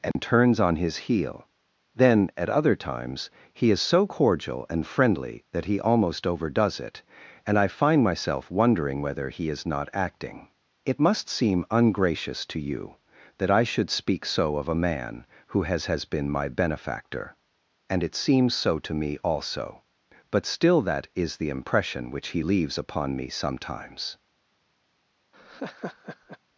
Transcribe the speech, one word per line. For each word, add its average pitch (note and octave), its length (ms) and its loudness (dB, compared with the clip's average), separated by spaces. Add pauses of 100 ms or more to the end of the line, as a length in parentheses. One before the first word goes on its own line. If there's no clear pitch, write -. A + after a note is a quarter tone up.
and - 180 -4
turns A#2+ 380 4
on F2 160 4
his D#2+ 220 -2
heel. F#2 500 -4 (480)
Then A#2 420 6
at F2 120 -4
other C3 260 2
times B1+ 540 -8 (240)
he A#2 180 2
is F#2+ 100 2
so F#3+ 260 2
cordial D#2+ 640 0
and E2 180 -2
friendly C#2 680 0
that E2 120 -2
he G2 160 -2
almost G2+ 460 2
overdoes E2+ 540 0
it, - 220 -12 (440)
and G#2+ 120 4
I G2+ 100 4
find D3+ 360 4
myself E2 460 -2
wondering E2+ 520 2
whether C#2 280 -4
he D#2+ 180 -4
is D2 180 -6
not D2 260 -2
acting. - 560 -6 (360)
It C3 160 -2
must F#3 280 2
seem F#2 420 2
ungracious G2 760 2
to - 140 -6
you C2 360 -8 (420)
that F#2 120 0
I G#2 120 6
should A2+ 280 -2
speak - 340 -2
so D#2 320 0
of C#2+ 120 -2
a D#2+ 60 0
man C2+ 500 -2 (240)
who G2 140 2
has E2 240 -2
has D#2+ 180 -2
been C#2+ 260 -2
my C#2+ 180 -2
benefactor; C2+ 840 -4 (540)
and F#2 160 0
it D#2+ 100 -4
seems B2+ 400 4
so E2+ 260 0
to - 140 -6
me D2+ 280 -2
also, D2 600 -4 (480)
but G#2 160 0
still E3 360 4
that D2+ 320 -2
IS E2+ 220 -2
the D#2 140 -4
impression C2 600 -2
which C#2+ 180 -8
he E2+ 140 -2
leaves D#2+ 380 0
upon C#2 380 -4
me C2 140 -6
sometimes. - 880 -8 (2500)